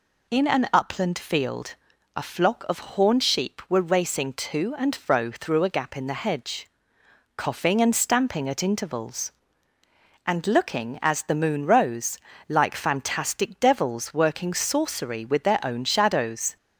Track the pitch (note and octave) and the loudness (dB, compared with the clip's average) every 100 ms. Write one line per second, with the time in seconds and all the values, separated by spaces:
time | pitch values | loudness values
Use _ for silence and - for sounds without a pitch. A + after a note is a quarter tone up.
0 | _ _ _ A#3+ C#4+ C4 B3 F3+ - - | _ _ _ 2 4 4 4 2 2 -2
1 | F3+ F3 - D#3 B2 A#2+ - - _ _ | -2 -2 -2 0 0 -6 -10 -16 _ _
2 | _ - - - F3+ A#3 - F3 - - | _ -8 -8 2 2 2 -6 -6 -6 2
3 | G3 B3 - - B2+ - - F#3 E3+ F#3 | 4 4 2 -2 -4 -10 0 0 2 0
4 | F3 - C3+ B2+ - D3 G3 D4 C4+ - | 2 -2 -4 -6 -6 -2 -2 -2 -4 -4
5 | - C3 A#2 A#2 - D#3 F#3 D3 B2 C#3 | 0 0 0 -8 -2 0 2 -2 -6 -8
6 | C3 C3+ A3 D3 - - - _ _ _ | -8 -4 -4 -4 -6 -12 -12 _ _ _
7 | _ _ _ - - - E3+ G#3 A#3 A3+ | _ _ _ -4 -4 0 2 6 4 4
8 | - A#3+ C4 D#3+ C3+ C3+ F#3 G#3 E3+ B2+ | 2 2 2 -2 -4 -2 0 0 -2 -6
9 | A#2 - - _ _ _ _ _ _ _ | -6 -8 -10 _ _ _ _ _ _ _
10 | _ _ - F3 E3+ C4+ - C3+ A2+ C3 | _ _ -4 -2 2 2 2 -6 -6 -2
11 | D#3 D3+ - D3+ D#3 D3 C#3+ B3 D#3 A#2 | 0 0 -2 0 0 0 4 4 4 -2
12 | - - - - - D#3 C3 - D#3+ C#3 | -8 -10 -16 -20 -2 2 2 0 -2 -2
13 | - - D3 - G3 - B3+ C4+ C3+ A#2 | -2 -4 -4 -4 -6 2 2 4 0 -4
14 | - D3+ D#3+ - F3+ F3+ - C#4+ D#4 - | -6 0 0 0 -6 -4 -2 -2 -2 -6
15 | B2 A2+ A2+ D3 G3 A3 C3+ A#2+ B2+ - | -6 -8 -2 0 2 0 0 -4 -2 2
16 | G#3 F3 A#2 A2+ - - _ | 2 2 -2 -4 -8 -8 _